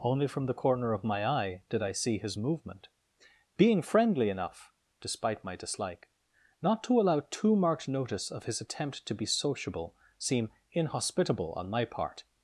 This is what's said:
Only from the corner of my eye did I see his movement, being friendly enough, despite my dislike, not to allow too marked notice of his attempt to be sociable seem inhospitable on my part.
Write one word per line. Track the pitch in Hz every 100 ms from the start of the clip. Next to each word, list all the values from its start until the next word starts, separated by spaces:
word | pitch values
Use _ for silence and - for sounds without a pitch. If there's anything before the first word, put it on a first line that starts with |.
Only | 120 135 139
from | - 131
the |
corner | 127 135 123 120
of | 107
my | 110 101
eye | 107 143 98 90 _
did | 113
I | 101
see | 95 123 107
his | 104 98
movement, | 120 160 95 92 - _ _ _ - _ _ -
being | 214 202
friendly | - 220 233 156 107
enough, | 95 87 - - _ _ _
despite | - - 117 107
my | 95 90
dislike, | 87 - 98 87 - _ _ _ _ _
not | 165 220
to | - 247
allow | 196 151 -
too | - 214 214
marked | 170 156 -
notice | 135 131 98 -
of | - -
his | 110
attempt | 113 - 147 - -
to |
be | 104 110
sociable | - 143 135 - 82 85 _ _ _
seem | - 123 110 _ _
inhospitable | 170 160 127 - - 175 104 80 -
on | 95
my | 113
part. | 117 - 78 - - _